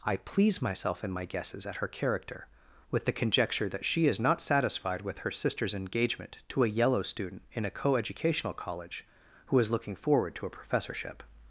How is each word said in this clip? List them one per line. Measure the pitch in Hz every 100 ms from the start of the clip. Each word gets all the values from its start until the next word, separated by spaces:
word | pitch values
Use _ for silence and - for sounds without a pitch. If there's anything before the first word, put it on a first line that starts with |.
I | - 101
please | - - 214 -
myself | 110 92 - 90
in | 98
my | 92
guesses | 92 90 - 95
at | 101 95
her | 101
character | - 139 101 - - - - - - -
with | 120
the | -
conjecture | - 113 131 113 - 101
that | 98
she | - 170 156
is | 101
not | 123 170
satisfied | - 143 120 - 92 92
with | 98 -
her | 104
sister's | - - - 104
engagement | 101 95 117 117 - 98 - -
to | 139
a | 117
yellow | 107 120 117
student | 92 - 92 92 -
in | -
a | 104
co | - 143
educational | 127 - - 165 156 104
college, | - - 87 85 - - - - - -
who | 135
is | 110
looking | 113 -
forward | 98 - 143 87
to | -
a | 92
professorship. | - - 117 - - - - - - -